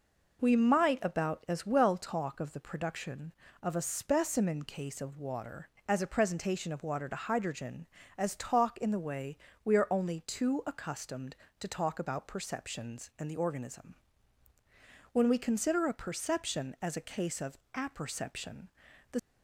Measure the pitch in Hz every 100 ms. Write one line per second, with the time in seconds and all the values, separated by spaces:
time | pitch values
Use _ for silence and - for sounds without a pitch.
0 | _ _ _ _ 247 233 233 285 330 262
1 | 180 160 156 156 - 170 202 269 233 180
2 | - 170 139 - 147 143 - 156 160 -
3 | - 143 156 _ - - 180 170 - -
4 | - 294 330 - 190 151 147 - 139 -
5 | 139 143 139 123 117 - - _ - 202
6 | 185 - 214 175 196 185 170 147 160 147
7 | 143 - - 226 190 147 127 127 165 -
8 | - - 196 - - 247 233 - 220 208
9 | 156 139 135 156 - _ 214 214 - 190
10 | 180 165 - - 254 277 - - - 143
11 | - 127 131 - - _ 196 - 160 151
12 | 156 135 - 196 - - - - 117 117
13 | - - 151 156 170 143 120 - 165 -
14 | _ _ _ _ _ _ _ _ - -
15 | - 240 240 247 247 220 302 349 330 -
16 | - - - 330 - - 135 - 170 160
17 | - - 170 - 139 - _ 269 277 -
18 | 143 - - - - 139 185 _ - -
19 | _ 247 _ _